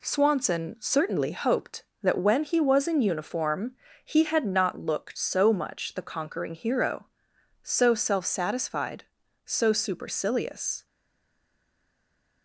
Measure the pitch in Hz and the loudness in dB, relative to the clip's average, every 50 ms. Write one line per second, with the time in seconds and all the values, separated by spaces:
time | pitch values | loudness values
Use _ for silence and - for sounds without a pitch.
0 | - - - 294 285 294 294 269 - - 170 165 165 160 - _ - - - 277 | -8 -4 2 2 4 4 4 2 0 0 0 0 -2 -6 -8 _ -6 0 2 2
1 | 339 392 208 160 135 143 180 - - 262 202 143 - - - - _ _ _ _ | 2 2 0 0 0 0 -2 -2 2 2 2 2 0 -8 -16 -16 _ _ _ _
2 | - 190 - - 180 202 220 285 311 - - 330 302 269 269 277 277 330 330 302 | 0 0 2 4 2 2 2 2 0 0 0 2 4 4 4 4 2 2 2 2
3 | 233 202 165 151 165 - - 165 156 151 151 175 208 254 - _ _ - - - | 2 2 0 -2 -4 -6 -4 -2 0 0 0 -2 -4 -8 -8 _ _ -20 -20 -20
4 | _ - - 311 320 - 311 320 277 202 185 190 185 - - - 165 160 151 - | _ 0 2 2 2 4 2 0 0 2 2 2 2 2 0 -4 -2 -2 -2 -2
5 | _ - - - - - - 180 196 220 220 180 - - - - - - - 190 | _ -10 -10 -8 -6 -2 2 4 4 4 4 2 -2 -6 -8 -10 -10 -8 -8 -10
6 | 180 - - 165 156 151 - 175 175 180 165 - - 226 262 254 160 117 - - | -10 -8 -8 -8 -8 -6 -6 -8 -6 -6 -8 -6 -4 -2 0 0 0 0 -2 -4
7 | - _ _ _ _ _ _ _ _ _ _ _ _ - - - 247 240 233 220 | -10 _ _ _ _ _ _ _ _ _ _ _ _ -6 0 2 4 4 4 2
8 | - - 202 190 175 - - - 175 190 233 254 - - - 151 131 - - - | 0 0 0 0 0 -4 -4 -2 -2 -2 -2 -4 -6 -4 -4 -4 -4 -4 -8 -12
9 | - _ _ _ _ _ _ _ _ - - - 226 220 214 208 - - 185 - | -16 _ _ _ _ _ _ _ _ -8 -2 2 2 2 2 2 -2 -4 -4 -6
10 | - 196 - - - 202 254 240 165 - - - - - - - _ _ _ _ | -6 -8 -6 -4 -2 0 0 0 -2 -4 -8 -8 -8 -8 -8 -8 _ _ _ _
11 | _ _ _ _ _ _ _ _ _ _ _ _ _ _ _ _ _ _ _ _ | _ _ _ _ _ _ _ _ _ _ _ _ _ _ _ _ _ _ _ _
12 | _ _ _ _ _ _ _ _ | _ _ _ _ _ _ _ _